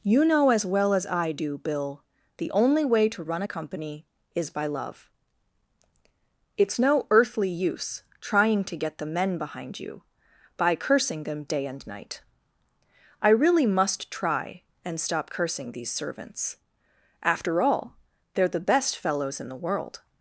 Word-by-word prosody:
You 235 +9 +5
know 300 -4 +6
as 220 -4 +4
well 200 +1 +2
as 190 0 0
I 175 -4 -1
do, 150 -2 -5
Bill, 145 -2 -5 0.3
the - - -4
only 260 +10 +4
way 230 -6 +4
to 220 - -9
run 165 +3 -4
a - - -2
company 155 -4 -8 0.3
is 170 -4 -2
by 150 0 -4
love. 145 -2 -7 1.5
It's 405 - +2
no 275 +3 +4
earthly 215 -3 +5
use 180 +1 -3 0.2
trying 205 -1 +3
to 170 - -7
get 155 0 -5
the 150 - -6
men 175 +2 -1
behind 150 - -8
you, - - -11 0.5
by 175 -1 +3
cursing 265 - +1
them 150 -1 -6
day 140 -1 -2
and 135 0 -9
night. 100 0 -11 1.0
I 210 - +6
really 300 +6 +6
must 190 -1 +1
try 180 - -3 0.2
and 165 -2 -6
stop 160 -1 -2
cursing 160 -8 -3
these 120 -1 -6
servants. - - -5 0.7
After - - +1
all, - - +1 0.4
they're 185 -1 +3
the 170 - -3
best 270 +9 +2
fellows 145 -4 -3
in - - -9
the 130 +3 -12
world." 195 +4 -4
180 Hz, 155 wpm, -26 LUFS, 150-215 Hz, 1.5 s, know